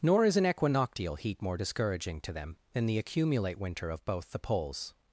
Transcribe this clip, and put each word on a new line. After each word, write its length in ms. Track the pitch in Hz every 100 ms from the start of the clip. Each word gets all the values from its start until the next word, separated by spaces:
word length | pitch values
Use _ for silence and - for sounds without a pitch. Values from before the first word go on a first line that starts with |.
Nor 240 | 156 202
is 100 | 220
an 100 | 190
equinoctial 680 | 185 - 151 135 131 - 87
heat 260 | 73 110 95
more 160 | 95
discouraging 680 | 87 95 - 110 90 - 80
to 120 | -
them 240 | 78 78 82 _
than 120 | 123
the 120 | 113 110
accumulate 640 | - 165 160 131 95 87
winter 300 | 95 87 85
of 160 | 80
both 260 | - 90 -
the 80 | -
poles. 560 | - 104 73 69 - _ _